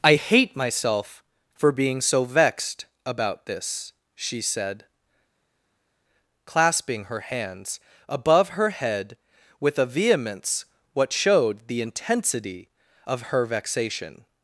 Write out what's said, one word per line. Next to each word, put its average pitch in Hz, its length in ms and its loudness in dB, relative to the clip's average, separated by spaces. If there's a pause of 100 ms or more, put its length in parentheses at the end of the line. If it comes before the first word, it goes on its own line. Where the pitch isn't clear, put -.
"I 151 120 8
hate 233 420 2
myself 113 680 -4 (280)
for 147 200 2
being 131 300 0
so 131 220 2
vexed 131 640 0 (180)
about 117 440 -4
this," - 460 -8 (200)
she - 280 -8
said, 101 440 -6 (1600)
clasping 160 600 0
her 110 160 -8
hands 95 580 -8 (280)
above 160 420 4
her 214 200 -2
head 104 480 -4 (420)
with 143 200 2
a 131 60 4
vehemence 127 800 0 (280)
what 135 180 0
showed 117 540 2
the 120 160 -4
intensity 113 880 -4 (360)
of 123 240 -6
her 127 140 2
vexation. 110 800 -6 (200)